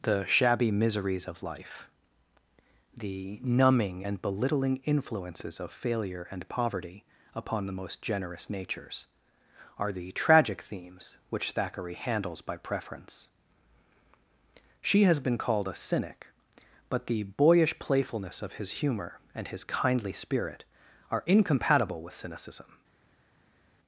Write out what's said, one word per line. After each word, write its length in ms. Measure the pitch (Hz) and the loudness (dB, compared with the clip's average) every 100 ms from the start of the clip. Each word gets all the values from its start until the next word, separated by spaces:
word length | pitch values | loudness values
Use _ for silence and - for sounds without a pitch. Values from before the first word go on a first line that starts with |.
The 220 | - 101 | 2 0
shabby 460 | 95 - 123 117 117 | 2 4 4 4 2
miseries 560 | 104 113 107 98 92 - | 4 2 2 0 -2 -4
of 160 | 85 | -8
life, 440 | 87 78 - - - _ _ _ _ _ _ _ _ _ _ - | -8 -8 -12 -16 -18 _ _ _ _ _ _ _ _ _ _ -10
the 420 | 104 95 95 104 | -8 -6 -8 -6
numbing 600 | 127 123 131 127 101 90 | 2 6 6 6 2 -2
and 220 | 101 101 | -4 -2
belittling 600 | 101 98 131 143 135 131 | -2 0 0 2 0 0
influences 720 | - 147 - 101 90 87 98 - | 0 0 0 -6 -6 -8 -10 -8
of 120 | 87 | -10
failure 560 | - 117 117 101 90 87 | -4 -2 -2 -2 -6 -8
and 160 | 95 - | -10 -6
poverty 560 | - 120 98 87 95 _ _ _ | -2 -2 -2 -6 -14 _ _ _
upon 300 | 120 - 110 | -10 -4 -4
the 80 | 98 | -2
most 300 | 95 92 - | -4 -8 -8
generous 480 | - 101 90 87 - | -4 -2 -2 -8 -6
natures, 560 | 98 90 - 71 - - _ _ _ _ - - - | -6 -6 -8 -8 -12 -14 _ _ _ _ -20 -20 -4
are 120 | 104 | -4
the 200 | 92 90 | -2 -6
tragic 500 | - - 160 127 98 | -4 8 8 8 -4
themes 560 | - 98 90 92 - - _ | -8 -12 -12 -18 -18 -20 _
which 220 | 110 - | -4 -2
Thackeray 420 | - 95 - 90 | -2 -4 -4 -8
handles 480 | 87 - 110 92 80 | -6 -2 0 -2 -6
by 160 | - 87 | -8 -8
preference. 720 | - 98 - - 95 - - _ _ _ _ _ _ _ _ _ _ _ _ - _ _ | -4 -4 -4 -14 -10 -10 -10 _ _ _ _ _ _ _ _ _ _ _ _ -20 _ _
She 220 | - 202 | 2 6
has 140 | 196 151 | 6 6
been 200 | 131 120 | 2 0
called 280 | - 110 95 | 2 0 0
a 80 | |
cynic, 520 | - - 160 85 - - _ _ - _ - _ | -6 -2 0 -2 -10 -20 _ _ -20 _ -20 _
but 160 | 123 - | -4 -2
the 160 | 113 | -2
boyish 560 | 101 - 147 170 156 - | -2 6 8 8 6 0
playfulness 640 | - 135 131 113 95 - | 0 0 2 -4 -4 -6
of 120 | 98 | -8
his 280 | - 101 - | -6 -6 -2
humor 360 | 147 110 87 - _ | -2 -2 -6 -12 _
and 140 | - 101 | -10 -8
his 180 | 90 | -8
kindly 480 | - - 131 127 101 | -6 -2 2 0 -2
spirit 520 | - - 131 87 76 - _ - - _ | -6 -2 -2 -2 -8 -20 _ -20 -20 _
are 100 | 113 | -2
incompatible 800 | - 202 - 135 - 143 98 85 | 4 4 6 2 4 2 2 -4
with 140 | 85 - | -8 -8
cynicism. 640 | 90 82 - - - - _ _ _ _ _ _ _ _ _ _ | -8 -8 -10 -12 -16 -20 _ _ _ _ _ _ _ _ _ _